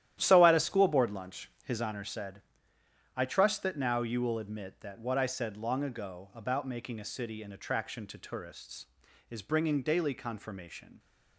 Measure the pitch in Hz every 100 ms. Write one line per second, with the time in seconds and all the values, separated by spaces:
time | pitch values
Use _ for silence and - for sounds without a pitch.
0 | _ - - 185 170 165 - 196 190 147
1 | 117 101 92 - - _ - 113 113 104
2 | 98 113 98 95 _ _ _ _ _ _
3 | _ - 131 - 202 - 190 151 127 120
4 | 120 123 123 113 104 107 98 - 104 98
5 | 117 131 131 - 113 104 113 131 143 117
6 | 101 90 98 117 107 131 139 120 117 110
7 | 104 - 117 110 104 98 - 123 - -
8 | 104 98 - 113 87 - - - - _
9 | _ - _ 117 - 156 160 147 127 175
10 | 156 131 120 107 - 95 85 - 92 92
11 | _ _ _